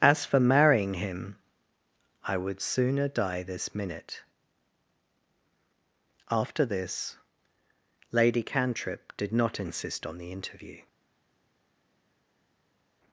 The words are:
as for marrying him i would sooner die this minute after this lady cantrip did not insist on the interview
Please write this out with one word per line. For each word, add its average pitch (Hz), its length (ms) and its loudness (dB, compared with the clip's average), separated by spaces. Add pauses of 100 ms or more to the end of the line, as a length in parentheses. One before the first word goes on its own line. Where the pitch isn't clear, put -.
as 147 240 6
for 139 140 4
marrying 123 560 6
him 98 420 -6 (840)
i 98 120 -2
would 95 240 -4
sooner 139 480 0
die 92 360 -2
this 90 320 -8
minute 92 480 -8 (2000)
after 117 360 0
this 95 520 -6 (920)
lady 117 300 4
cantrip 123 760 -4
did 101 160 -4
not 117 280 0
insist - 480 -6
on 82 100 -8
the 87 140 -10
interview - 500 -12 (2250)